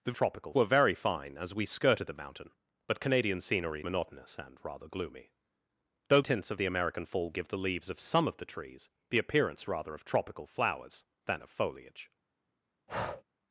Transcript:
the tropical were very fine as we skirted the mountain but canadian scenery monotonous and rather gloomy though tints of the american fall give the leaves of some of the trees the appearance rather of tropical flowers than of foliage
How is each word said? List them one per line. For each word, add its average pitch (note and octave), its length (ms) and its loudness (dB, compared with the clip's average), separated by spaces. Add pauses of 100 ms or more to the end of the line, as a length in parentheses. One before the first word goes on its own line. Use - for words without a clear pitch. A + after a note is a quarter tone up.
the B2+ 80 0
tropical G#2+ 440 0
were B2 100 8
very A#2 300 6
fine C#2+ 420 -2
as F2 160 -6
we G2+ 140 -2
skirted A#2+ 400 2
the D#2 80 -8
mountain C#2+ 340 -12 (380)
but - 120 0
canadian A2 420 2
scenery E2+ 440 -2
monotonous - 540 -4
and C2 240 -14
rather D2 260 -10
gloomy D2+ 440 -8 (760)
though C#3+ 140 8
tints A2 320 -2
of G2+ 80 -4
the G2 80 2
american F2+ 400 0
fall E2+ 240 -2
give F2 180 -6
the G2+ 80 -4
leaves F#2 320 -2
of E2+ 100 -6
some E3 300 2
of - 80 -6
the - 80 -10
trees C2+ 460 -12 (180)
the A#2+ 80 0
appearance G#2+ 500 2
rather D#2+ 280 -4
of - 100 -14
tropical - 400 -2
flowers D2+ 600 -4 (200)
than D#2+ 160 -2
of - 80 -20
foliage C2+ 640 -6 (1400)